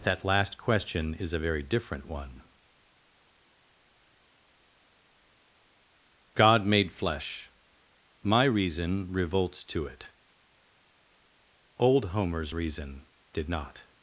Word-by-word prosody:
'That 95 Hz, -1 st, 0 dB
last 100 Hz, +1 st, +2 dB
question 90 Hz, -8 st, -1 dB
is 80 Hz, +1 st, -6 dB
a 85 Hz, -, -1 dB
very 80 Hz, -1 st, -1 dB
different 70 Hz, -, -4 dB
one. 65 Hz, -3 st, -11 dB, 3.9 s
God 110 Hz, -1 st, +7 dB
made 100 Hz, -4 st, +4 dB
flesh! -, -, -5 dB, 0.7 s
My 115 Hz, +5 st, +5 dB
reason 95 Hz, -, 0 dB
revolts 95 Hz, 0 st, -1 dB
to -, -, -4 dB
it.' -, -, -13 dB, 1.7 s
'Old 130 Hz, +1 st, +5 dB
Homer's 85 Hz, -5 st, -3 dB
reason 75 Hz, -4 st, -7 dB, 0.3 s
did 80 Hz, 0 st, -5 dB
not. 80 Hz, -6 st, -7 dB
90 Hz, 90 wpm, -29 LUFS, 80-100 Hz, 3.9 s, God